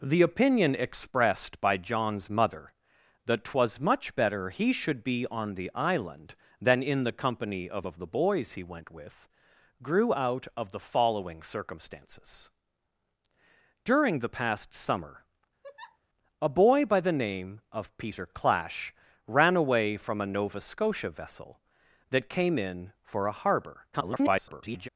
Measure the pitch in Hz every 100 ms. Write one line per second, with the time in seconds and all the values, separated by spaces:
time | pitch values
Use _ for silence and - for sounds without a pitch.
0 | 135 170 170 - 269 247 160 131 127 -
1 | - 127 113 92 - - 101 98 87 113
2 | 110 104 95 104 110 80 71 _ _ _
3 | _ _ - 113 - 139 120 - 160 269
4 | - - 107 101 92 - 233 247 - 131
5 | 127 123 123 113 107 95 87 - 156 175
6 | 87 73 78 - _ _ 113 127 135 139
7 | 120 - 131 113 107 98 90 101 90 80
8 | 90 120 180 196 110 - 87 85 - 82
9 | 73 - _ _ _ _ _ _ 127 180
10 | 233 139 127 127 - - 107 104 - 131
11 | 117 107 90 80 - 110 - 82 - 71
12 | 71 - - - - _ _ _ _ _
13 | _ _ _ _ _ _ _ _ - 277
14 | 277 151 113 - 117 107 - - - 107
15 | 76 65 _ _ _ _ 554 - 932 _
16 | _ _ _ _ 151 139 208 277 269 196
17 | 180 151 110 95 92 104 _ 110 101 -
18 | 110 98 90 - 139 92 85 - - _
19 | _ _ - 123 165 185 143 120 107 104
20 | - 104 101 101 104 101 - - 220 -
21 | 92 82 - - - - _ _ _ _
22 | _ 131 - - 180 147 95 90 92 _
23 | _ 107 101 - 202 160 - - _ -
24 | 143 117 277 95 - 71 - 113 95